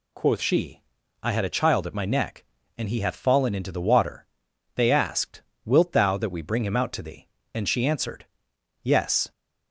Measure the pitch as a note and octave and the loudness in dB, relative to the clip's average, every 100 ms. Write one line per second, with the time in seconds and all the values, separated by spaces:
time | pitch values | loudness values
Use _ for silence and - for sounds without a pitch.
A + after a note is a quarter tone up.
0 | _ - D3 A2 - E3+ D#2 - _ _ | _ -2 0 0 0 -2 -2 -12 _ _
1 | _ _ A#2 A2 F#2+ - D#3+ A#2 E2+ F#2+ | _ _ -4 -2 -2 0 2 2 -2 -4
2 | G2 C3+ G#2+ - _ _ _ - G#2+ A#2 | -2 -2 -4 -8 _ _ _ -8 -4 -2
3 | G2 - C3 C3+ B2+ G2+ F#2 F2 F2+ A#2+ | -2 -2 2 2 2 -2 -4 -2 4 4
4 | E2+ - _ _ _ _ _ - A#2+ C#3+ | 4 -6 _ _ _ _ _ 0 2 2
5 | G2+ - - - _ _ G#2+ C#3 F3 - | 0 -4 -8 -12 _ _ 2 4 4 2
6 | G2+ G2 G2+ F2 D2+ A#2 G#2 A#2 B2+ - | 2 0 -2 -4 -4 -2 0 -2 -4 -6
7 | D#2 - _ _ _ A#2 G2+ B2+ B2+ D3+ | -12 -14 _ _ _ -6 -4 -2 -2 -2
8 | A#2 - - _ _ _ _ _ A#2+ C3 | -6 -10 -20 _ _ _ _ _ 0 0
9 | - - - _ _ _ _ | 2 -4 -6 _ _ _ _